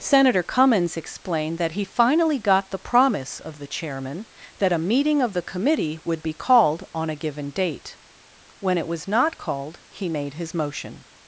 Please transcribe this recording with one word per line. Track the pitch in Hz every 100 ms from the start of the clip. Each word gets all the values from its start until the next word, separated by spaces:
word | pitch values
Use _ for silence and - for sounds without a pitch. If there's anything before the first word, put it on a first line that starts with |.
Senator | - 269 269 196
Cummins | - - 269 214 175 -
explained | - - - 160 156 165
that | 165
he | 160
finally | 196 - 233 320 320 277
got | 208 190 -
the | 190
promise | - 240 269 170 131 -
of | 160 151
the | 143
Chairman | - 160 135 135 156 226 - - -
that | 190
a | 165
meeting | 170 254 285 294
of | 240
the | 180
Committee | - 180 233 302 156 160
would | 170 160
be | 160
called | 151 - 254 160 165 -
on | 165 160
a |
given | 151 156 143 143
date. | 165 185 139 - - - - - - - -
When | 190 180
it | 147
was | 165 190
not | 214 311 -
called | - 139 139 170 -
he | - 185
made | 160 143
his | 143 165
motion. | 170 147 - 113 135 - -